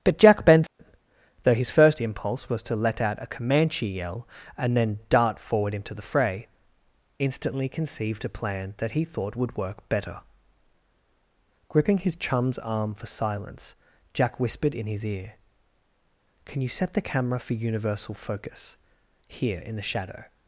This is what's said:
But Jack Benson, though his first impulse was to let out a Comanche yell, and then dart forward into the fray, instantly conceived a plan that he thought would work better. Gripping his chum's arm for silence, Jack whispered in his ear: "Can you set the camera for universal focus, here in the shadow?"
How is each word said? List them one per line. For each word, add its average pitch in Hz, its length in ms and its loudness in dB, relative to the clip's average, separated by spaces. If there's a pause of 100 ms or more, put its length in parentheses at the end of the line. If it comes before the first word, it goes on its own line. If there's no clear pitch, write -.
But - 140 4
Jack 214 280 8
Benson, 160 400 6 (580)
though 123 100 6
his 120 160 0
first 151 320 6
impulse 110 480 -6
was 117 140 -2
to 120 120 -4
let 110 240 0
out 107 220 -2
a 117 60 -12
Comanche 139 580 0
yell, 92 420 -6 (300)
and 123 180 0
then 110 240 2 (100)
dart 117 300 4
forward 104 340 -2
into 101 200 -8
the - 80 -10
fray, 110 460 -2 (720)
instantly 135 500 -2
conceived 110 560 -6
a 117 40 -6
plan 98 480 -6
that 113 160 -4
he 156 100 0
thought 107 320 -6
would 120 200 -4
work 98 340 -8
better. - 320 -4 (1500)
Gripping 180 300 4
his 175 160 0
chum's 127 440 0
arm 110 360 -2
for - 100 -12
silence, - 680 -6 (380)
Jack - 260 0
whispered 143 360 0
in 107 120 -6
his 107 180 -6
ear: 104 280 -6 (1120)
"Can - 160 -6
you 127 80 -2
set - 260 -2
the 202 60 2
camera 123 380 -2
for - 140 -6
universal 110 600 -4
focus, - 640 -10 (500)
here 101 320 -4
in 110 180 -10
the 101 80 -8
shadow?" - 420 -8 (220)